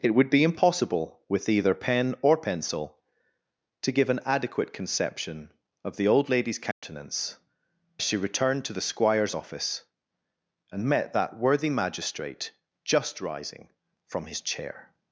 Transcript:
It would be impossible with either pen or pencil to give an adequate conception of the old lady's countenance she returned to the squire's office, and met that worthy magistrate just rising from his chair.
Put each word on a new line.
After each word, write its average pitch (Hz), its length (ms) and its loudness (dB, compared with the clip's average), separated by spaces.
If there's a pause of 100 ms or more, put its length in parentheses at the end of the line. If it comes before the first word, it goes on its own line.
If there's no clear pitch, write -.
It 113 140 4
would 135 140 6
be 139 140 6
impossible 160 840 2
with 98 180 0
either 98 280 4
pen 127 460 0
or 151 140 6
pencil 82 640 -4 (840)
to - 80 0
give 127 180 4
an 127 160 2
adequate - 480 -2
conception 80 760 -6 (320)
of 95 120 -8
the 101 120 2
old 135 220 6
lady's 120 300 0
countenance - 800 -8 (640)
she - 140 -2
returned 131 480 0
to 107 100 -8
the 92 80 -4
squire's 110 520 2
office, - 540 -8 (840)
and 101 120 -6
met 135 300 0
that 104 240 -2
worthy 139 320 2
magistrate 85 840 -4 (320)
just - 380 0
rising 73 480 -8 (360)
from 82 200 -6
his 80 160 -8
chair. - 520 -10 (180)